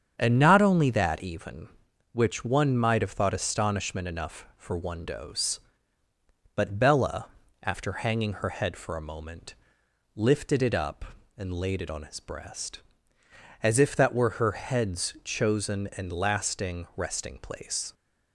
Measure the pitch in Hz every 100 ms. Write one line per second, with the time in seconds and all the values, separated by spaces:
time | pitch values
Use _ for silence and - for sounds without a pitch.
0 | _ - 120 123 180 196 202 175 139 110
1 | 85 80 92 82 - 65 87 - _ _
2 | _ 117 113 - 117 135 147 123 113 110
3 | 101 - 98 92 - - 107 98 - 95
4 | 90 82 78 - - _ - 90 87 85
5 | 85 60 78 - - - _ _ _ _
6 | _ _ _ _ _ - 101 98 127 147
7 | 104 - - - _ _ - 90 - 95
8 | 117 113 107 95 95 - 98 - - 82
9 | 76 80 80 85 - - _ _ _ _
10 | _ - 113 143 - 139 127 92 73 -
11 | - - _ - 95 87 92 95 82 78
12 | 76 - - 73 - - - - _ _
13 | _ _ _ - - - 110 113 143 -
14 | 131 120 117 - 113 - - 123 107 90
15 | - - - - 110 107 101 101 101 -
16 | 92 87 98 104 - - 95 87 85 -
17 | 87 - - - - - - - - _
18 | _ _ _